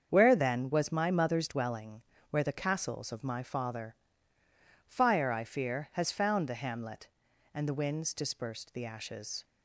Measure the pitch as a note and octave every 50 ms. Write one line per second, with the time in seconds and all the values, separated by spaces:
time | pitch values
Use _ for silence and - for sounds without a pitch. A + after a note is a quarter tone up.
0 | _ _ - F#3+ A3 B3 B3+ F3 C#3 B2+ A#2+ B2 C3 C3 D3 D3+ D3 - E3 D#3+
1 | D#3+ F3 F#3+ E3+ E3 E3 E3 E3 D#3 - - C#3 B2 B2 A#2 A2 G#2+ A2 G#2+ A2+
2 | _ _ _ _ _ _ - D3+ C#3+ D3 - - - F#3+ F#3+ F#3 - - A#2 A2+
3 | A2+ - A#2 A2 - C3+ A#2+ B2 B2+ - - C#3 B2+ B2 A#2+ A#2 A2 A2+ A2+ _
4 | _ _ _ _ _ _ _ _ _ _ _ _ _ - - _ _ _ - -
5 | B3+ A#3+ G#3+ E3 C#3 B2+ A#2 A2+ A#2 - - C#3+ C3 B2 A#2+ C#3 D3+ - - -
6 | E3+ - - - G3+ G#3 G#3+ G3+ D#3+ B2 A#2+ A2+ C#3 C3 A#2 A#2+ A2+ A2 G#2+ -
7 | - _ _ _ _ _ _ _ _ _ _ D3 D3 D3 C#3 C#3 D3 C#3+ D3 D#3
8 | D#3+ - - - D3 - - _ B2 A2+ A2 - - - _ B2 A#2+ A2+ A2 A2
9 | - - A2+ G#2+ G#2 - - - - _ _ _